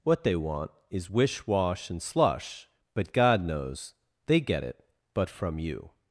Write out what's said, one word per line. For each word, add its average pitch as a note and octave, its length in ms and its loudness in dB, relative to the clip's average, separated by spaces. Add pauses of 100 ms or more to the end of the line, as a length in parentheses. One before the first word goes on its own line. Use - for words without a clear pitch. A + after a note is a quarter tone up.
What D#3+ 200 2
they F#2+ 120 2
want D#2 360 -4 (180)
is F2+ 220 -6
wish A#2+ 380 2
wash F#2 440 0
and E2+ 100 -6
slush, - 640 0 (280)
but G2+ 180 -2
God A#2+ 300 4
knows C#2+ 520 -6 (320)
they D#3+ 120 4
get E2+ 240 0
it, B1 240 -10 (280)
but F#2+ 160 0
from D#2+ 300 -6
you." D#2 320 -8 (200)